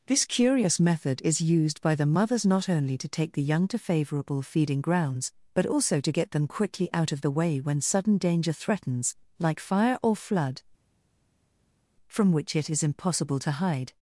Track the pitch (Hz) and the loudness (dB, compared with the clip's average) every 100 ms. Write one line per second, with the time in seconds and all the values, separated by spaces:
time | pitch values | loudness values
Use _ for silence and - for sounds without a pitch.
0 | - 262 - - 247 269 190 - 170 165 | 0 -2 0 2 4 4 2 4 2 2
1 | 143 131 160 160 160 165 156 - 160 151 | -2 -2 0 0 2 2 2 0 0 2
2 | 147 165 220 247 202 190 185 165 135 131 | 2 2 2 2 2 2 2 0 0 -4
3 | 156 - 156 - 143 156 190 233 - 160 | -6 -4 -2 -2 0 0 0 -2 -2 -2
4 | 143 147 - 139 135 160 151 139 151 175 | 0 -4 -4 -6 -2 0 0 0 0 0
5 | 147 131 - - - - 190 294 - 151 | 0 -4 -8 -12 -4 -2 0 0 0 0
6 | 160 151 - 151 147 - 202 - 175 170 | 0 -2 -2 -2 -2 -2 -4 -2 -2 0
7 | 160 143 147 143 170 139 147 147 - 196 | -2 -2 -2 0 0 -2 -2 -2 0 0
8 | 202 202 180 170 165 151 - 208 - 123 | 2 2 2 2 0 -4 -2 -2 -2 -2
9 | 123 - - _ 165 156 - 190 233 254 | -4 -8 -20 _ -2 -2 -2 2 2 2
10 | 233 214 - 190 139 135 - - _ _ | 0 -2 -2 0 0 -4 -14 -20 _ _
11 | _ _ _ _ _ _ _ _ _ _ | _ _ _ _ _ _ _ _ _ _
12 | _ - 196 156 - 160 147 151 151 - | _ 2 4 2 0 -4 -2 -2 -2 -2
13 | 185 160 147 139 156 139 185 139 127 _ | -4 -2 -2 -2 -2 -2 -2 -2 -6 _
14 | _ | _